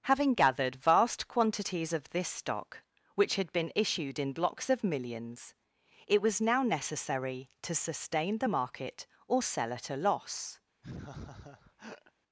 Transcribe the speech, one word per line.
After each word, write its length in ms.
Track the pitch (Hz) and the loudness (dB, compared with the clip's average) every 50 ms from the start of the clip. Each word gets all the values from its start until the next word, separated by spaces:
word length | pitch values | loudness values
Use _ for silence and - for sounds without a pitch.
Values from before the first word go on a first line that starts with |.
| - | 4
Having 280 | - 269 247 285 277 247 | 2 2 4 4 2 4
gathered 420 | - 147 131 131 - 135 131 135 | 6 4 4 4 2 0 0 -2
vast 500 | 131 - 165 165 185 226 240 - - - | 2 4 6 8 8 6 4 0 -8 -8
quantities 640 | _ - 240 226 220 - - 190 - 190 170 165 156 165 | _ 2 2 2 2 2 -2 -4 -4 -2 -2 -2 -2 -2
of 160 | 151 139 - | -4 -4 -4
this 180 | - 175 180 | -4 -4 -4
stock, 540 | - - - - - 113 104 - _ - - _ _ _ _ _ _ _ | -4 -8 -6 -4 -4 -4 -4 -6 _ -18 -20 _ _ _ _ _ _ _
which 200 | - 202 - - | 2 2 2 4
had 160 | - 185 - | -2 -2 0
been 180 | - 175 165 165 - | 0 -2 -2 0 0
issued 420 | - 214 - - - 151 139 135 - | 0 0 0 0 -2 -4 -4 -2 -2
in 140 | 139 139 | -2 -2
blocks 380 | 131 160 170 - - - - - | 0 0 0 0 0 -2 0 0
of 120 | 262 - | 2 2
millions, 720 | - 190 156 131 123 120 117 113 117 117 120 120 - - _ _ _ _ _ _ _ _ _ - - - | 2 0 0 0 -2 -4 -6 -8 -8 -10 -12 -14 -16 -20 _ _ _ _ _ _ _ _ _ -20 0 2
it 140 | 202 208 | 2 4
was 180 | 190 220 196 - | 4 2 2 2
now 220 | 220 220 240 262 | 2 2 2 2
necessary 880 | 269 233 170 143 - - 156 139 - - 139 131 131 131 131 127 135 _ _ _ | 2 2 0 0 -2 -4 -6 -6 -2 -2 -2 0 0 -2 -4 -6 -10 _ _ _
to 140 | - - 170 | -8 -4 -4
sustain 640 | - - - 147 - - - - 156 160 185 214 220 | -4 -2 -4 -6 -6 -6 -2 -2 0 0 0 0 0
the 100 | 269 | 0
market 600 | 233 180 139 127 - - - 135 - _ - - _ _ _ _ | 0 2 0 0 -2 -6 -8 -8 -10 _ -12 -18 _ _ _ _
or 160 | - 247 262 | 0 0 0
sell 320 | 233 - - 151 120 113 | 0 0 -2 -2 0 -2
at 160 | 123 117 - - | -2 -6 -4 -6
a 80 | 143 | -4
loss. 640 | 135 170 202 170 - - - - - - - - _ _ _ _ _ _ - 131 - - 143 131 147 147 147 139 - - 147 139 _ _ - _ _ 220 220 220 - _ _ _ _ _ _ | 0 2 2 2 0 -4 -10 -10 -10 -10 -12 -14 _ _ _ _ _ _ -12 -12 -10 -10 -12 -12 -12 -12 -12 -14 -16 -16 -18 -20 _ _ -20 _ _ -16 -16 -16 -16 _ _ _ _ _ _